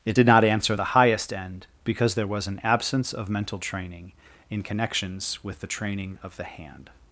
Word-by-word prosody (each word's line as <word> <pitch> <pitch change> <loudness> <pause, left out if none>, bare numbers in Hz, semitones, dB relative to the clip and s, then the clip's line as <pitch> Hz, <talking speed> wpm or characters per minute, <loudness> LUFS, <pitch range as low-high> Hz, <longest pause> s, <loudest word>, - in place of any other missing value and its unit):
It 110 - -2
did 125 +1 +6
not 115 -1 +9
answer 110 0 +2
the 100 - -2
highest 120 -2 +4
end, 95 -1 -11 0.2
because 115 0 +1
there 110 -3 -2
was 100 -1 -4
an 100 0 -7
absence 120 +3 +1
of 110 -4 -8
mental 105 -1 -4
training 90 -1 -9 0.4
in 105 -2 -6
connections 100 -3 -3
with - - -11
the - - -11
training 100 -2 -6
of - - -14
the - - -8
hand. - - -17
105 Hz, 195 wpm, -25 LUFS, 95-115 Hz, 0.4 s, not